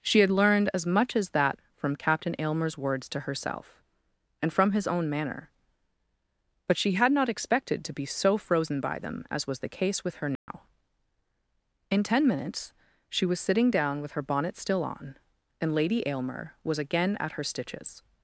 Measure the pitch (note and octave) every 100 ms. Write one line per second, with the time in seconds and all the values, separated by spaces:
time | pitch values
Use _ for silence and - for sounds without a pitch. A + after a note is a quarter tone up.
0 | - G#3+ F#3+ G3 G#3 G#3 G#3 F#3 E3 F#3+
1 | B3 A#3 F#3+ D3+ C#3 - _ _ C#3+ C#3+
2 | - D#3+ F3 E3 D#3 D#3+ D#3+ D#3 C3+ C3+
3 | - C#3+ C#3 C#3 - - - _ _ _
4 | _ _ _ _ E3 - G3 G#3 F#3+ F3
5 | D#3+ D3 D3+ - - _ _ _ _ _
6 | _ _ _ _ _ _ - F3 G3+ F#3
7 | B3 C#4+ B3 - - C4 - D3 - D3+
8 | C#3 - G3 G#3 - E3 D#3+ C#3+ C#3 -
9 | D#2+ - - D3 - C3 - - F#3+ G3
10 | F3+ - D3 C3+ - - _ _ _ _
11 | _ _ _ _ _ _ _ _ _ G3
12 | G3+ A#3+ D4 C#3 C#3 - - _ _ _
13 | _ - F3+ F3 - G3 B3 G3+ D3 C#3+
14 | C#3+ D3+ C#3 C#3+ D#3+ - - F#3+ C3+ -
15 | C#3+ - _ _ _ _ D#3+ D#3 D#3+ A3+
16 | - C3+ B2+ A#2+ C3+ _ D#3+ D3+ D3 E3+
17 | F#3 G3+ D#3 - D3 - - - - -
18 | _ _